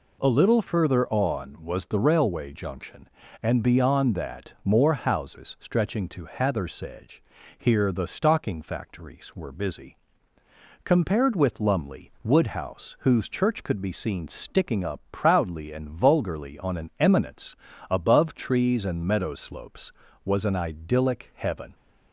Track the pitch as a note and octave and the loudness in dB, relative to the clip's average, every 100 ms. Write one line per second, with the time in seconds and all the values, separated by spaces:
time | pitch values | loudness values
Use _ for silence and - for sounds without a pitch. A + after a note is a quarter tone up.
0 | _ _ C3+ A#2+ G3 A#3 - E3+ D#3+ B2+ | _ _ 2 4 4 4 2 0 2 2
1 | B2+ A2 F#2 C#2+ C2+ C#2+ D#2+ F#2 - G#2 | 2 2 2 0 -6 -12 -4 -4 0 0
2 | B2+ E3 A#2 E2+ C#2+ D2 F2 C2 - - | 2 2 0 -2 -8 -8 -10 -10 -16 -20
3 | - _ - - A2+ B2 A#2 B2 B2+ C#3 | -20 _ -20 -4 0 2 4 2 2 2
4 | C3+ F2 C2+ B1+ - - G2 G#2+ D3 C#3 | 0 0 -4 -8 -18 -6 2 4 4 2
5 | C3 F2+ C#2 - - - - A#2 G#2+ A2 | 0 -2 -4 -14 -18 -18 -4 -2 -2 -4
6 | F#2 - D#2+ - C3 A#2+ F2 - C#2+ - | -6 -8 -12 -4 -2 -2 -6 -8 -12 -12
7 | - - _ - - _ - A2 G2+ F#2 | -20 -20 _ -20 -20 _ 2 4 2 0
8 | F2 - D#3 D#3+ - E2 - F2 - - | -4 0 2 2 -2 -8 -6 -10 -10 -16
9 | D#2+ B1+ - - D2+ D2+ G2 - C2+ _ | -16 -16 -16 -12 -12 -4 -4 -6 -16 _
10 | _ _ _ _ _ _ - - - F3+ | _ _ _ _ _ _ -20 -18 2 2
11 | - G#3 C4 G#3 C3+ - G#2+ F#2 C#2 C2+ | 4 2 2 2 2 2 0 0 -2 -14
12 | - - A2 D3+ B2 F#2 C2+ - - - | -16 -10 2 4 4 -4 -8 -14 -18 -2
13 | C3+ A#2+ - - G#3 - - G#2 F#2+ - | 2 2 2 0 -2 -2 -4 -4 -4 -4
14 | A2+ F#2+ D#2 - - - F3+ G#2+ F2 C#2+ | -4 -4 -6 -10 -2 -2 0 -2 -2 -6
15 | _ - D#3 F3+ G2+ E2 D2+ D#2 D2+ D#2+ | _ 0 4 4 2 -6 -8 -10 -10 2
16 | B2+ D#3+ F#2 D#2 C#2 D2 F#2 F2 E2 _ | 4 4 0 -6 -8 -6 -4 -4 -6 _
17 | E3+ F#3+ C#2 - - - - - - F#2 | 4 4 2 -10 -20 -20 -20 -20 -2 0
18 | E2 B2+ D#3+ - - B2+ B2 B2 G2 E2+ | 6 6 4 -4 0 2 2 0 0 -2
19 | F2 G#2 F2 C#2+ - C#2 A#1 - - _ | 0 0 -2 -6 -12 -14 -14 -18 -20 _
20 | - _ - G2 G2+ F#2+ E2 D#2 E2 B2 | -20 _ -2 0 2 0 -2 -6 0 2
21 | C3 B2 - - F#2+ E2 - - _ _ | 2 -2 -10 -6 -4 -4 -10 -20 _ _
22 | _ | _